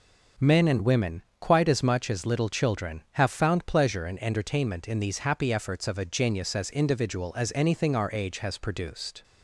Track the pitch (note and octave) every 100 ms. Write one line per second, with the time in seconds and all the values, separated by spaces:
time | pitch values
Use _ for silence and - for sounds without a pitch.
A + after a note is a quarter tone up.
0 | _ _ _ - C3+ D#3+ E3 B2 G#2 B2+
1 | F#2 E2 _ _ - E3 E3 C3 B2+ B2
2 | - G2+ A2+ A#2 A2 - C3 G2 F2 D#2+
3 | _ - C3+ - D#3 F3 - E3 C3+ G#2
4 | E2+ F#2+ A2+ G#2+ - D3 B2+ F2 - A2
5 | G2+ F#2+ C#3+ D3+ C3+ A2 - F#2 - G2
6 | F2+ - B2 G2 F2 G#2+ F#2 C#3 D3 B2
7 | A2 F#2+ F2 A2+ A#2+ C#3 D#3+ E3 D#3+ B2+
8 | G2+ G#2+ F#2+ - G#2 - - F#2 F2 -
9 | - - _ _